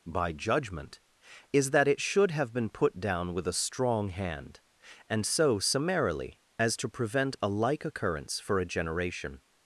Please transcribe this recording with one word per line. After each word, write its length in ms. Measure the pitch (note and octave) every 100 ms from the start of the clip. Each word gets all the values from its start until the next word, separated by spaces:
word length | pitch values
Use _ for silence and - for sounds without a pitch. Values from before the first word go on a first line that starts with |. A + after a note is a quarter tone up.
By 280 | F2 F2 F2
judgment 640 | D2+ G#2+ C3+ A#2+ E2 C#2+ - _ _ - - -
is 160 | C#3 C3+
that 180 | D3 C#3
it 140 | C#3
should 300 | - G3 G3
have 200 | D#3 B2
been 180 | B2 A2
put 300 | - D3 F#2
down 360 | G2+ F2 F2
with 120 | F2 F2
a 60 |
strong 560 | F2 - - B2+ A2+ G2+
hand 520 | F2 F#2 D2+ C2+ - _ _ - - -
and 180 | A2
so 340 | G2+ - D3+ G#2
summarily 840 | - C#3 E3 F#3 A2 D2 B1+ - _ -
as 180 | A2+ -
to 120 | A#2+
prevent 460 | - A2+ C3+ C3+ -
a 60 | G2+
like 380 | G2+ A#2 D3+
occurrence 540 | D#3 - G2+ D#2 C2 -
for 200 | - G2
a 60 |
generation. 760 | F2 F#2 E2 E2 F2+ - C#2+ C#2 _ _